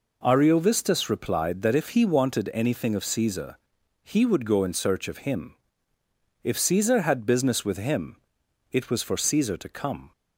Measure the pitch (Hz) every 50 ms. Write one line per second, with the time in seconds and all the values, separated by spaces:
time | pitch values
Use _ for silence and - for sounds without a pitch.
0 | _ _ _ _ - 123 127 135 147 156 165 165 160 208 226 - - - 180 -
1 | - - 110 - - - 92 82 80 85 87 95 101 113 117 151 - - - 240
2 | 233 202 160 135 131 131 - 120 98 - - 113 113 123 120 - - 117 104 98
3 | - - - 117 113 113 92 87 71 62 - _ _ _ _ _ _ _ _ _
4 | _ - - 208 247 240 208 147 117 107 107 98 95 92 85 - - 104 95 90
5 | - - 80 - - - - 87 78 - - _ _ _ _ _ _ _ _ _
6 | _ _ _ _ _ _ _ _ _ 120 117 - - - 170 202 208 226 254 233
7 | 160 160 143 127 104 107 123 127 131 131 113 - - 104 92 95 101 135 156 104
8 | 80 65 - _ _ _ _ _ _ _ _ _ _ _ - 131 - - 123 110
9 | - - 98 - - - - 151 139 107 90 - - 92 _ - - 139 110 69
10 | 65 71 _ _ _ _ _